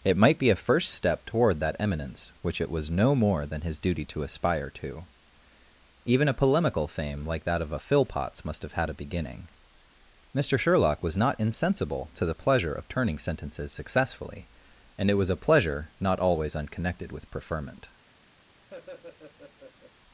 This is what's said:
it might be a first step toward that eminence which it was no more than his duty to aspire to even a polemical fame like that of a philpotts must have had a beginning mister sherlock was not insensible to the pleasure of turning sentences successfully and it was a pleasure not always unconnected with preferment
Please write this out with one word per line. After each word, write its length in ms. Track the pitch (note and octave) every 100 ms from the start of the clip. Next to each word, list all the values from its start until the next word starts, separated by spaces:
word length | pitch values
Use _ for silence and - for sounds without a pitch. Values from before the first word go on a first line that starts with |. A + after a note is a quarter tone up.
it 140 | G2 F#2
might 220 | A#2 D#3+
be 100 | B2+
a 60 |
first 360 | F#2+ - D3 -
step 340 | - F2 D#2+
toward 340 | - A2+ A#2+ D#2
that 160 | D#2 -
eminence 520 | G#2 D#2+ C2+ - - -
which 180 | F2 -
it 120 | E2
was 180 | E2 D2+
no 240 | E2+ B2
more 320 | C#3+ G#2 E2+
than 160 | D2 D#2
his 160 | E2 D#2+
duty 260 | F#2 D#2+
to 180 | D2 D#2
aspire 480 | C#2+ - F2 E2 C#2
to 340 | - D2 C2 F2 - - - - - - - - -
even 220 | - B2 D3
a 60 |
polemical 540 | B2+ C3+ D3+ D#3+ E2+ D2+
fame 360 | - D2 C#2+
like 200 | D2+ D#2+
that 180 | - E2+
of 100 | D2+
a 60 | D2
philpotts 680 | - C#3+ C3+ - B1+ -
must 200 | D#2 -
have 80 | D#2
had 180 | - D#2
a 60 |
beginning 560 | C#2+ C#2+ F2 C#2 A#1 F#2+ - - - - _ - - -
mister 260 | C3+ C#3+ C3+
sherlock 460 | E3 F3 E2 D2
was 140 | E2+ E2+
not 200 | B2 -
insensible 720 | A2 - F3 G3+ D#2+ C#2 C2+
to 100 | -
the 100 | E2
pleasure 380 | D#2+ - C3 E2+
of 160 | - -
turning 300 | - A#2+ D2+
sentences 560 | - D#2+ D2 - D2
successfully 760 | - - B2+ C3 - - - - - - - - -
and 120 | G2
it 80 | G2+
was 100 | F#2
a 80 | F2+
pleasure 540 | - D#3 F2 D2 D#2 -
not 180 | F#2+ F#2
always 380 | F#2 E2 D2+ D#2
unconnected 560 | D2 - F2 F2 -
with 180 | - -
preferment 600 | E2 - D#2+ C#2 - - - - - - _ - - - F#3+ - E3+ E3+ - D3+ _ C#3+ _ C3+ _ - _ _